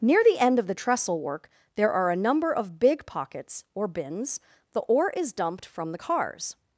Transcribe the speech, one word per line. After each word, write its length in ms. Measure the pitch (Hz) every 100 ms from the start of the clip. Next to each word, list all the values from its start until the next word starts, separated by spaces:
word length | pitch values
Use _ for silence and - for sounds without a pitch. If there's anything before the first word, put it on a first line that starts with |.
Near 200 | 226 381
the 160 | 466 370
end 180 | 254 247
of 80 |
the 80 | 190
trestle 480 | 190 - 247 - 170
work 280 | 143 147 - _ _
there 160 | - 214
are 180 | 185 180
a 60 |
number 360 | 175 214 302 330
of 280 | - 196 160
big 260 | 254 302
pockets, 600 | - 165 135 143 - - _
or 120 | 196 208
bins, 520 | 170 139 175 277 - _ _ _
the 60 | -
ore 300 | - 247 370
is 200 | - 302
dumped 340 | 196 165 185
from 260 | - - 160
the 80 | 165
cars. 580 | - 339 139 - - - _